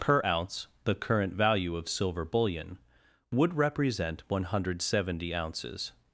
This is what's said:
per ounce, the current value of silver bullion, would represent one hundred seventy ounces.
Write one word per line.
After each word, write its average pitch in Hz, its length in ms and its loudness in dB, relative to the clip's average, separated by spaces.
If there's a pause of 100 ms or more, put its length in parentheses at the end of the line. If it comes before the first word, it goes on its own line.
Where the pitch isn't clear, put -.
per 143 220 4
ounce, 87 440 -2 (180)
the 101 100 2
current 101 380 0
value 95 420 2
of 82 140 -4
silver 85 340 -2
bullion, 87 540 -2 (560)
would 160 240 2
represent 123 720 0
one 98 140 2
hundred 90 380 -2
seventy 87 540 -2
ounces. 80 560 -6 (220)